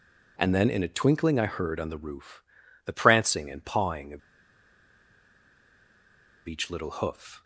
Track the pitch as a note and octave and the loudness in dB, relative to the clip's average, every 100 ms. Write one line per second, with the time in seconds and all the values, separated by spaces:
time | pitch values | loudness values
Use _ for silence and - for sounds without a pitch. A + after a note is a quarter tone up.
0 | _ _ _ - F#2 F#2+ A2+ G2+ F2 - | _ _ _ 0 2 4 4 2 -4 2
1 | C3+ D3+ D#3+ C#3 G#2 - F2 D#2+ D#2+ D#2 | 2 4 2 2 0 -2 -4 -4 -6 -6
2 | D2+ C#2+ - - _ - - - - - | -10 -12 -14 -20 _ -20 -20 -14 -12 4
3 | A#2+ A2+ A2 - C#2+ C#2+ - A2 F#2+ D#2 | 6 6 4 -4 -6 -12 -4 -2 -2 -4
4 | C#2+ D2 _ _ _ _ _ _ _ _ | -10 -16 _ _ _ _ _ _ _ _
5 | _ _ _ _ _ _ _ _ _ _ | _ _ _ _ _ _ _ _ _ _
6 | _ _ _ _ - D#2+ - E2+ D#2 - | _ _ _ _ -12 -8 -8 -6 -8 -4
7 | F#2 - - - | -6 -6 -20 -20